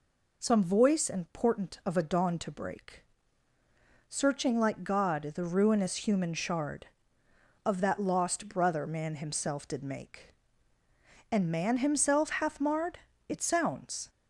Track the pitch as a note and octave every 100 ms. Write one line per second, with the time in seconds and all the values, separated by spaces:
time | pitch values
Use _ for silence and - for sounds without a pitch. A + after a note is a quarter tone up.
0 | _ _ _ _ - A3+ F3 G3 C4 D#4
1 | - F#3 E3+ - A#3 A3+ F#3 - - F3
2 | D#3 F3+ F#3 E3+ - D3+ F#2 - - -
3 | _ _ _ _ _ _ _ _ _ _
4 | _ - C#4 C4+ C#4+ A#3 A3 G#3 F3+ G3+
5 | F#3+ D3+ D3 D3+ F3 F3+ G#3 G#3+ F#3 -
6 | - G3 E3+ D#3+ - E3+ C#3+ C#3 - _
7 | _ _ _ _ _ _ - F#3 G3 F#3+
8 | G3 F3+ F3 - G#3 F#3 F3+ D#3+ C#3+ D#3+
9 | D#3+ D3+ D#3 - - C#3+ - C3+ C#3 C3+
10 | - - - _ _ _ _ _ _ _
11 | _ - _ A3 E3+ E3 G3 B3+ C#4+ D4
12 | - C#4+ D4+ - D#4 - C#4+ D4+ F4 -
13 | - _ - G#3+ - E4+ C#4+ C3+ C#3+ -
14 | - _